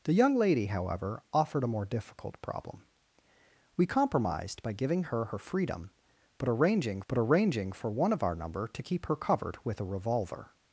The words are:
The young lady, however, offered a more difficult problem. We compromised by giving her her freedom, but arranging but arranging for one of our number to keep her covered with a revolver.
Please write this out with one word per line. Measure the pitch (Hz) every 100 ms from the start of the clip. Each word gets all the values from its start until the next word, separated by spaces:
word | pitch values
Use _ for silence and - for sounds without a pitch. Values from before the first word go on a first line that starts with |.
The | -
young | 175 262
lady, | 262 208 135
however, | 101 98 90 87 95 113 _
offered | 151 151 147
a | 123
more | 107
difficult | 101 117 - - - -
problem. | - - - - _ _ _ _ _ _ _ _ _ -
We |
compromised | 180 262 277 139 98 80 90 -
by | 117
giving | 104 135 175
her | 165 117
her | 113 -
freedom, | - 185 180 87 85 _ _ _ _ _
but | 123
arranging | 117 165 214 120 98 -
but | 85
arranging | 113 165 214 120 95
for | - 117
one | 110 190
of | 202
our | 95 82
number | 82 82 113
to | -
keep | - 180 -
her | 151
covered | - 175 90 -
with | 117 107
a |
revolver. | 95 98 107 117 92 - - _ _